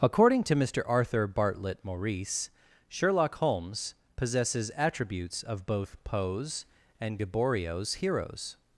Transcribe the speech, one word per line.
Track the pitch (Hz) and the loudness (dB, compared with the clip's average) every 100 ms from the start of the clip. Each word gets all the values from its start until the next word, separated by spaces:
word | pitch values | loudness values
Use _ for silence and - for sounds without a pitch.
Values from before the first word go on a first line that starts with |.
According | 123 - 233 262 | 4 6 6 6
to | - | 4
Mister | 143 135 - - | 2 2 0 2
Arthur | 123 120 117 104 | 2 4 0 0
Bartlett | 98 104 95 98 - | 2 0 0 -6 -6
Maurice, | 98 90 104 95 98 - - _ _ _ _ | -6 -4 -4 -4 -4 -4 -6 _ _ _ _
Sherlock | - 180 190 151 | 0 2 4 2
Holmes | - 156 98 85 107 - - _ | 2 0 0 -4 -8 -8 -12 _
possesses | - 123 123 120 120 110 | -4 0 2 0 -2 -4
attributes | - 156 - 110 92 87 - | 0 0 0 -4 -4 -6 -8
of | - 104 92 | -6 -6 -2
both | 104 98 - | -2 -2 -8
Poe's | - 104 95 98 151 - - _ _ _ | -4 -2 0 -2 -6 -8 -10 _ _ _
and | 110 104 | -6 -4
Gaboriau's | 101 110 127 113 82 87 104 | -2 0 2 0 -2 -4 -4
heroes. | - 190 143 - - - - _ | -2 0 0 -2 -8 -12 -14 _